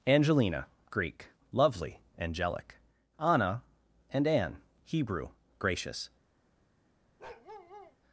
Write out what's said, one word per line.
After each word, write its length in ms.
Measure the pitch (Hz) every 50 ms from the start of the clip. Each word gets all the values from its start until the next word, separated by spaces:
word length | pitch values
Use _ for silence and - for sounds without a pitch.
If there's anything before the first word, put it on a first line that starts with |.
| _
Angelina, 580 | 131 135 147 147 151 160 143 117 92 80 69 67 - _ _ _ _
Greek, 400 | - 107 90 76 - - - - _ _ _ _
lovely, 480 | - 117 143 156 117 90 78 69 - - _ _ _
angelic. 600 | - 85 85 80 90 87 87 - 50 - - - - _ _ _ _ _ _ _ -
Anna, 440 | 156 165 170 135 101 90 101 123 - _ _ _ _ _ _ _ _ _ -
and 160 | 135 143 156
Anne, 300 | 160 131 92 71 60 - _ _ _ _ _
Hebrew, 440 | - - 160 139 110 98 78 62 - - _ _ _ _ _
gracious. 500 | - 98 90 - - 67 60 - - - _ _ _ _ _ _ _ _ _ _ _ _ _ _ _ _ _ _ _ _ _ _ - - 453 - - - 440 403 359 339 381 415 381 330 _ _ _ _